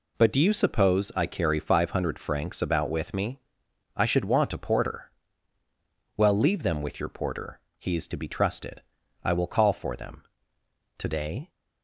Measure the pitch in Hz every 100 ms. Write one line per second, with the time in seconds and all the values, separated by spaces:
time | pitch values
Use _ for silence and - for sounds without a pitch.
0 | _ _ 113 131 180 208 - - 98 92
1 | 104 - 82 - 82 78 - 87 87 95
2 | 87 76 - 73 82 - 76 78 71 80
3 | 78 - 104 135 _ _ _ _ _ -
4 | 107 135 98 131 143 78 - 113 - -
5 | - _ _ _ _ _ _ _ _ _
6 | _ - 107 101 139 196 107 78 73 -
7 | 76 - 73 58 50 - _ _ - 85
8 | - 76 78 - 95 - - - _ _
9 | _ _ - 87 85 - 107 92 69 60
10 | 53 64 _ _ _ _ _ _ _ -
11 | 87 78 76 95 170 _ _ _